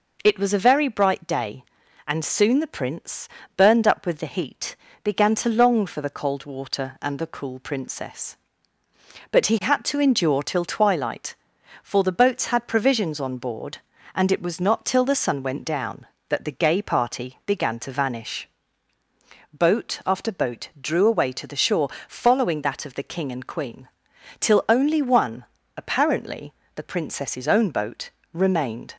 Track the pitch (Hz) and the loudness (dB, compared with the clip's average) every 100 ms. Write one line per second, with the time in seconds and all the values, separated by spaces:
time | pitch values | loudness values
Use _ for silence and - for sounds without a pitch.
0 | _ _ 214 196 196 196 220 277 285 208 | _ _ 0 2 -2 4 4 4 2 2
1 | 196 - - 143 107 131 _ _ _ _ | 2 2 -2 -4 -4 -8 _ _ _ _
2 | - 156 156 - 208 262 311 - 127 165 | -6 -4 -4 2 4 4 0 -4 -4 -4
3 | - - - - - - 196 233 214 - | -10 -14 -14 -20 -14 4 6 6 4 2
4 | 180 156 151 - 135 _ - - - - | -2 -4 -6 -4 -6 _ -12 -12 -20 -6
5 | 208 202 208 220 240 220 247 233 190 - | -4 2 2 2 0 4 4 4 0 -4
6 | 139 - 143 139 143 135 135 - 131 - | -6 -4 -4 -4 -8 -10 -8 -6 -6 -6
7 | 143 139 160 - 139 127 - 135 127 - | -6 -4 -6 -6 -8 -8 -6 -6 -6 -10
8 | 110 - - - _ _ _ _ _ _ | -10 -10 -14 -14 _ _ _ _ _ _
9 | _ - - 196 - 214 - 277 - 285 | _ -20 2 2 4 0 0 -2 -2 2
10 | 277 233 165 139 151 180 170 - 208 170 | 2 4 2 2 0 -2 -4 0 2 2
11 | 123 - - - _ _ _ - - 202 | -2 -6 -12 -16 _ _ _ -20 0 2
12 | 185 175 254 175 - 240 - 226 233 226 | 2 4 2 2 -2 -2 0 0 2 2
13 | 175 147 131 127 127 110 139 - _ _ | -2 -2 -4 -4 -6 -6 -10 -14 _ _
14 | - 160 185 190 175 165 185 226 - 254 | -8 0 2 2 -2 -2 0 0 2 0
15 | 254 277 - 143 131 135 123 147 110 104 | 2 0 0 -2 -4 -4 -4 -4 -4 -8
16 | - _ _ - 156 131 160 180 - 151 | -18 _ _ -4 -4 0 2 2 0 0
17 | 120 - 127 - - 208 139 113 - 131 | 0 -4 -10 -10 -4 -2 -2 -4 -6 -2
18 | 135 117 110 - - _ _ _ _ _ | -2 -4 -8 -12 -12 _ _ _ _ _
19 | _ _ _ - _ - 170 220 - - | _ _ _ -20 _ 2 2 2 -2 -6
20 | - 190 - 185 131 113 - 143 127 170 | -2 -2 -2 -2 -4 -4 -16 -12 -2 2
21 | 208 190 135 131 131 139 - 196 139 - | 4 4 0 -2 -8 -4 0 0 0 -4
22 | - - 240 269 214 151 143 139 139 127 | -16 0 4 4 2 0 -2 -4 -8 -8
23 | - - 143 127 127 - 131 - - _ | -8 -6 -4 -6 -6 -6 -6 -10 -20 _
24 | _ _ - - - 208 - 240 294 311 | _ _ -20 -6 4 4 6 4 4 2
25 | 254 247 127 117 - _ _ - - - | 2 2 2 -6 -16 _ _ -14 -4 0
26 | 311 185 - 95 147 _ _ - - 180 | 2 0 -4 -10 -10 _ _ -12 -6 -6
27 | 160 - 139 - 127 202 202 110 107 - | -6 -6 -8 -4 2 2 2 0 -4 -8
28 | - _ _ 165 190 180 127 113 139 | -16 _ _ 0 2 2 0 -4 -10